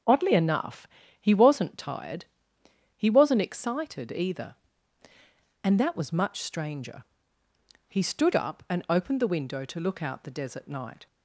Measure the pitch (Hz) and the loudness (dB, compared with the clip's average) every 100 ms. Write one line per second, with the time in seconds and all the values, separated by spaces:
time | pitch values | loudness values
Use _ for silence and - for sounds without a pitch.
0 | - 277 359 185 160 156 - - - - | 4 4 6 4 4 -2 -4 -14 -20 -20
1 | - _ 208 202 247 285 170 - - - | -20 _ 2 8 8 6 -4 -6 -10 -10
2 | 76 175 - _ _ _ _ _ _ _ | -10 -12 -14 _ _ _ _ _ _ _
3 | 220 226 294 247 185 - 240 254 320 - | 4 6 6 4 0 -6 -6 -6 -8 -10
4 | 117 - 185 175 113 - _ _ _ _ | -8 -4 -4 -4 -10 -14 _ _ _ _
5 | - - _ _ _ _ 196 196 294 339 | -20 -20 _ _ _ _ 0 2 2 -2
6 | 151 165 196 - - - 151 147 123 - | -4 -2 -2 -6 -10 -8 -8 -8 -12 -16
7 | - _ _ _ _ _ _ _ _ 196 | -20 _ _ _ _ _ _ _ _ -4
8 | 180 - 330 190 - - - 175 - 175 | -4 0 2 2 -2 -10 -6 -6 0 0
9 | - 269 233 170 131 135 135 170 170 - | 0 -2 0 -2 -4 -8 -8 -6 -6 -4
10 | 143 131 - 135 135 - - 143 120 - | -8 -8 -12 -8 -8 -10 -10 -10 -10 -14
11 | - _ | -20 _